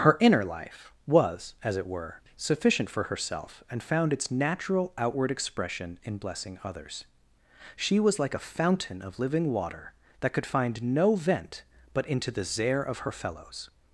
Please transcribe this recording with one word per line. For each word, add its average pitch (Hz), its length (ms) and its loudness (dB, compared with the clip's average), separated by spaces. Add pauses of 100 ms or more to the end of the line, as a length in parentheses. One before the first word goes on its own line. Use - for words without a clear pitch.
Her 151 180 6
inner 202 240 8
life 82 480 -10 (140)
was, 120 560 4
as 104 140 0
it 92 100 -2
were, 87 360 -8 (160)
sufficient 156 500 2
for - 240 -4
herself, - 580 -6
and 120 140 -6
found 160 300 2
its - 180 -4
natural 180 640 0
outward 127 340 0
expression 90 760 -6
in 104 120 -6
blessing 95 480 -8
others. 85 400 -10 (720)
She - 240 2
was 208 180 4
like 139 160 0
a - 120 -6
fountain 165 560 0
of 98 180 -10
living 147 320 0
water 85 400 -4 (300)
that 131 100 0
could - 140 -2
find 120 360 0
no 151 340 4
vent 156 480 -2 (280)
but 131 140 -2
into 127 260 -2
the 98 140 -2
zare 127 360 0
of 131 180 -6
her 123 120 -4
fellows. - 580 -10 (240)